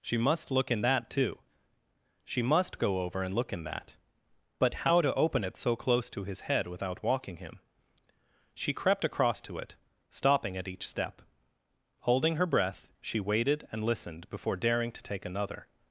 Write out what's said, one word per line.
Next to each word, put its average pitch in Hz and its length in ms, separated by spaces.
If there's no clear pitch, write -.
She - 160
must 131 340
look 131 200
in 110 100
that, 127 280
too; 123 300
she - 160
must 151 380
go 98 220
over 92 220
and 92 120
look 123 180
in 85 100
that; - 340
but - 280
how 170 160
to 143 140
open 139 280
it 95 140
so 120 180
close 123 360
to 104 120
his 95 180
head 127 260
without 90 360
walking 110 340
him? 87 220
She - 180
crept 190 320
across 123 360
to 90 180
it, - 160
stopping 135 480
at 92 100
each 92 200
step. - 340
Holding 135 360
her 180 100
breath 98 520
she - 200
waited 117 520
and 110 120
listened 90 460
before 104 260
daring 117 360
to - 120
take 101 200
another. 95 440